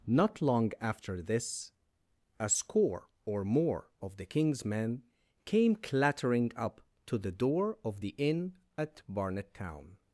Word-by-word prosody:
Not 210 - +4
long 120 -7 +4
after 105 -5 -4
this, 115 +5 -2 0.7
a - - -1
score - - +3 0.2
or 100 -2 -2
more 150 +10 +2
of 95 0 -10
the 95 - -9
King's 150 - +1
men 110 +4 -2 0.4
came 220 +1 +5
clattering 135 - +2
up - - -5 0.2
to 120 - -1
the 95 -3 -5
door 155 - +1
of 105 -3 -5
the 100 -1 -6
inn 170 +6 0 0.2
at 155 0 -5
Barnet 100 0 -4
Town. 85 +1 -12
115 Hz, 140 wpm, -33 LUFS, 100-150 Hz, 0.7 s, came